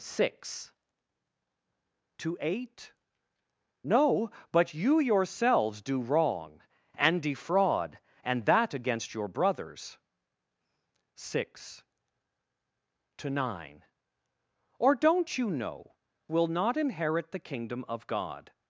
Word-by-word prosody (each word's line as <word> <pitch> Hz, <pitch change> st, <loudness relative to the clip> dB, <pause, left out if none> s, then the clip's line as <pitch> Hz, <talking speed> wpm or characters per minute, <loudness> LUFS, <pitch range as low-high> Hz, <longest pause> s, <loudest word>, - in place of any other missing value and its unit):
Six -, -, -3 dB, 1.4 s
to 165 Hz, +1 st, -4 dB
eight 230 Hz, +10 st, -5 dB, 0.9 s
No, 235 Hz, -7 st, +4 dB, 0.2 s
but 170 Hz, 0 st, +4 dB
you 250 Hz, -, +4 dB
yourselves 200 Hz, -, +3 dB
do 135 Hz, +2 st, -1 dB
wrong, 125 Hz, -, 0 dB, 0.3 s
and 165 Hz, +4 st, +4 dB
defraud, 165 Hz, +7 st, +1 dB, 0.2 s
and 125 Hz, -3 st, -2 dB
that 230 Hz, -4 st, +5 dB
against 120 Hz, -4 st, -3 dB
your 105 Hz, -2 st, -4 dB
brothers. 90 Hz, -, -2 dB, 1.1 s
Six -, -, -7 dB, 1.3 s
to 145 Hz, -, -6 dB
nine 100 Hz, -, -4 dB, 1.0 s
Or 270 Hz, +4 st, +6 dB
don't 325 Hz, +2 st, +3 dB
you 240 Hz, -5 st, 0 dB
know 125 Hz, -9 st, -7 dB, 0.3 s
will 165 Hz, +1 st, +2 dB
not 185 Hz, +9 st, +1 dB
inherit 170 Hz, -, -1 dB
the 190 Hz, -, -9 dB
Kingdom 120 Hz, -2 st, -6 dB
of 115 Hz, 0 st, -7 dB
God? -, -, -5 dB
165 Hz, 95 wpm, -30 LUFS, -, 1.4 s, Or